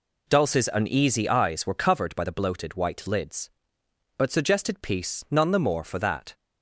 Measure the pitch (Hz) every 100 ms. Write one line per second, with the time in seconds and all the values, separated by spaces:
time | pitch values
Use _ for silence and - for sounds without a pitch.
0 | _ _ _ 147 147 135 117 107 107 135
1 | 143 117 104 120 95 80 - 95 - 180
2 | 85 - 87 82 95 90 80 - 87 78
3 | - 101 76 - - _ _ _ _ _
4 | _ - 131 - 147 196 - 208 - 92
5 | - - - 151 160 196 120 82 78 92
6 | 101 71 - - _ _